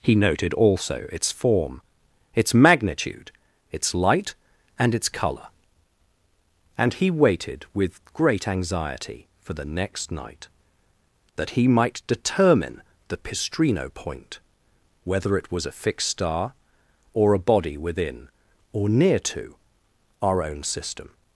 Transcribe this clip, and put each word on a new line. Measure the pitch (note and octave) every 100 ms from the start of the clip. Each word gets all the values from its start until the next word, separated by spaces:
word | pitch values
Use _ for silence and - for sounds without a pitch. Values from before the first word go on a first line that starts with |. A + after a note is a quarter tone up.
He | -
noted | G#2+ G2+ D2+ -
also | - A2 F#2 - B1+ -
its | E2+ -
form, | - B2+ G2+ C#2+ C2 _ _ _ _ _
its | - G#2+
magnitude, | A#2 D#3 D#3+ G#2 - - G1+ - _ _ _ _
its | - -
light, | F2+ F#2 D#3+ G#3 - _ _ _ -
and | A#2+
its | A2 -
colour, | - E2 C2 - _ _ _ _ _ _ _ _ _ _ _ _
and | - A#2+
he | - F#3+
waited | D#3+ C#3 F2 - C#2 -
with | G2+ F#2 - _
great | - D#3+ G#2 -
anxiety | F#2 F2 F#2 D2+ C2 - A#1 _ _
for | -
the | D2+
next | D2 E2 G2+ - -
night | E2 A#1 - - _ _ _ _ _ _ _ _
that | - -
he | - B2+
might | A#2+ A#2+ - -
determine | A#2 - - - A#2+ C2+ B1 _ _ _
the | -
pistrino | - - - - D#3+ F#2 C2
point | - - C2 - - _ _ _ _ _ _
whether | F2+ F#2+ G2 G2
it | -
was | F2
a | C#2+
fixed | - G#2+ - -
star, | - F2 E2 A2+ _ _ _ _ _ _
or | A2 G#2
a | G2+
body | F#2 G#2+ D#2+
within, | D2 E2+ E2+ D#2+ A#1+ C2 _ _ _ _
or | A2 G#2
near | A2+ F#3 B2
to, | - - G#1 - _ _ _ _ _ _
our | G2 F#2
own | D#2 D2
system. | C#2+ - - - - _ _